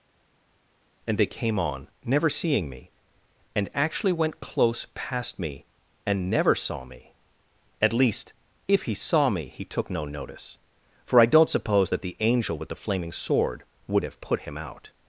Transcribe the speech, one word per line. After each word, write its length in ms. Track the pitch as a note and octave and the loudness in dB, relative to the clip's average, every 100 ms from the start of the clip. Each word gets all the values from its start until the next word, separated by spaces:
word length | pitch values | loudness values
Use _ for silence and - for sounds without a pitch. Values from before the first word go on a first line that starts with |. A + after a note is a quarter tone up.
| _ _ _ _ _ _ _ _ _ _ - | _ _ _ _ _ _ _ _ _ _ -4
And 120 | G#2 | 0
they 80 | G2+ | 0
came 320 | - A#2 G#2 | 0 -2 0
on, 300 | E2 C2+ - _ | 0 -4 -12 _
never 240 | A2+ C#3+ D#3+ | 0 2 2
seeing 400 | - E3+ B2 D2+ | 0 0 0 -2
me, 240 | B1 - _ _ _ _ _ _ | -10 -16 _ _ _ _ _ _
and 140 | G#2+ G2 | -4 -2
actually 380 | - D#3 - G3 | -2 -2 0 -2
went 280 | E3 D#3 - | 0 -2 -2
close 460 | - - A#2 A#2 - | -6 2 2 2 -10
past 440 | - - B2 A#2+ - | -12 -6 -6 -6 -6
me 260 | D#2+ C#2+ - _ _ _ - | -6 -6 -16 _ _ _ -2
and 240 | G2+ F#2 | -2 0
never 240 | A#2 F3 | 2 2
saw 300 | B2+ - D2 | 0 -2 -6
me; 280 | B1+ B1 - _ _ _ _ _ _ _ | -8 -16 -18 _ _ _ _ _ _ _
at 120 | A2 | 0
least, 420 | A#2 C3 - - _ _ _ - | 2 2 0 -8 _ _ _ 0
if 140 | G3 | 0
he 120 | - | 0
saw 340 | G#2 - D#3 C#3 | -4 0 2 4
me 240 | F#2 C2+ | 0 -4
he 120 | - | -10
took 260 | - - - | -6 -6 -4
no 140 | F2+ | -4
notice, 540 | D2 C#2+ C2 - - - _ _ _ _ | -4 -6 -8 -10 -14 -16 _ _ _ _
for 140 | - B2 | 4 6
I 80 | A#2 | 8
don't 240 | D#3 D#3+ | 8 6
suppose 400 | A#2 - G2+ F#2 | 2 2 2 2
that 140 | F#2 | 0
the 140 | F#2 - | -4 -2
angel 380 | A2 B2 G#2 D#2 | 2 2 0 -4
with 100 | D#2 | -6
the 80 | E2 | -6
flaming 360 | - F#2+ E2+ | -2 -2 -2
sword 520 | - - C#3 D#2 B1 - _ - | -8 0 0 0 -4 -14 _ 0
would 140 | G2+ | 0
have 180 | D2+ - | 0 -8
put 200 | - A#2+ | -4 -4
him 180 | - D2 | -4 -8
out. 320 | D2+ - - _ | -10 -12 -20 _